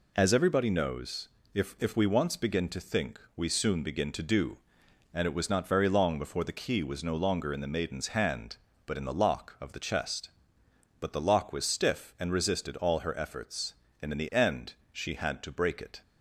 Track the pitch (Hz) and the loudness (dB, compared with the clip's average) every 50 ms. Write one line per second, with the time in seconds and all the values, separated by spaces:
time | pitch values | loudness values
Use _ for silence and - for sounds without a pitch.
0 | _ _ _ 101 98 92 113 127 165 185 147 135 123 113 92 82 73 67 64 62 | _ _ _ 4 6 6 6 6 6 4 4 4 2 4 2 2 2 0 -2 -6
1 | 62 - - - - _ _ _ _ _ _ 101 95 - - - 120 107 - 117 | -8 -8 -10 -12 -12 _ _ _ _ _ _ -2 -2 -2 -2 -4 -4 0 2 4
2 | 107 101 98 120 160 175 - - - 107 98 95 90 85 - 92 - - - 95 | 4 4 4 4 2 2 -2 -2 -2 0 2 0 0 0 -4 -8 -8 -2 -2 -2
3 | 71 65 - - - _ _ - 85 82 - - - 113 95 80 71 76 71 76 | -2 -2 -10 -14 -20 _ _ -2 -2 0 0 2 2 2 2 2 0 -2 -2 -2
4 | 71 73 - - 82 76 110 104 82 60 - - _ _ _ _ _ _ _ _ | -2 -2 -4 -6 -2 2 2 2 2 0 -4 -12 _ _ _ _ _ _ _ _
5 | _ _ - 85 87 87 71 87 82 - 101 92 87 - 95 95 98 98 95 101 | _ _ -4 0 0 0 0 0 0 0 0 -2 2 2 4 4 4 6 6 6
6 | 95 85 80 71 73 - - 87 82 - - - - - - 98 76 65 69 71 | 4 4 2 -2 -6 -4 -2 -4 -4 -2 -6 -8 -4 -2 -2 0 0 -2 -4 -4
7 | 85 85 80 80 87 95 95 85 73 73 71 69 69 69 73 82 85 - 67 65 | -4 -4 -2 0 2 2 0 0 -2 -4 -4 -4 -4 -4 -2 -2 -2 -2 -4 -8
8 | - - - 110 104 82 67 60 55 57 - - _ _ _ _ _ - 76 67 | -8 -4 -2 0 0 0 -2 -4 -8 -14 -18 -20 _ _ _ _ _ -8 -6 -4
9 | 69 64 67 87 107 95 73 - - - - _ - 69 - - - - 110 78 | -4 -4 0 2 2 2 2 0 -4 -20 -14 _ -14 -12 -10 -10 -6 -2 -2 -2
10 | - - - - - - _ _ _ _ _ _ _ _ _ _ _ _ _ _ | -2 -2 -8 -8 -10 -14 _ _ _ _ _ _ _ _ _ _ _ _ _ _
11 | - - - 76 76 92 104 98 - - - 69 - - - - - 135 - - | -8 -4 -4 0 4 4 4 4 2 -2 -6 -4 -2 -2 0 2 2 2 2 0
12 | - - _ _ 90 87 90 90 85 101 90 - - 73 67 - 90 87 82 78 | -8 -20 _ _ -2 0 0 2 2 2 0 -2 -4 -8 -6 0 2 2 2 2
13 | - 82 65 69 78 - - 65 57 _ - - - - - _ _ _ _ _ | 0 -4 -4 -4 -6 -6 -6 -12 -12 _ -8 -8 -8 -8 -10 _ _ _ _ _
14 | - 76 73 73 80 - - 123 123 98 71 62 58 - - _ _ _ _ - | -6 -6 -4 -4 -4 0 2 2 2 2 2 -2 -10 -14 -18 _ _ _ _ -10
15 | - 87 76 - - 76 69 - - 78 71 - 87 87 80 - - - - - | -8 -8 -6 -4 -4 -4 -4 -4 -10 -10 -2 0 0 0 0 -4 -14 -16 -16 -20
16 | _ _ _ _ | _ _ _ _